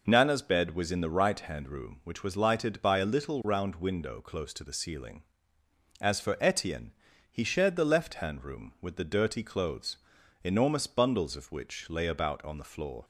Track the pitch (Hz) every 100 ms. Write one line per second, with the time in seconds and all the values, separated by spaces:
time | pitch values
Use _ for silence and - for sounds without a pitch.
0 | - 117 143 139 - 90 87 82 85 90
1 | 82 87 101 101 - 76 67 71 57 -
2 | - 85 98 98 110 113 113 101 104 95
3 | 98 139 147 143 104 98 98 85 92 90
4 | 73 55 - 85 73 - - - - 73
5 | 58 50 _ _ _ _ _ _ _ _
6 | 101 101 - 95 180 185 95 65 55 _
7 | _ _ _ - 113 - 196 175 151 160
8 | - - 78 71 69 62 53 - 87 -
9 | 80 101 107 120 110 101 87 60 - -
10 | _ _ _ _ 87 101 139 151 - -
11 | 127 113 76 71 - 73 - - - 82
12 | 85 78 78 71 76 73 71 - 73 60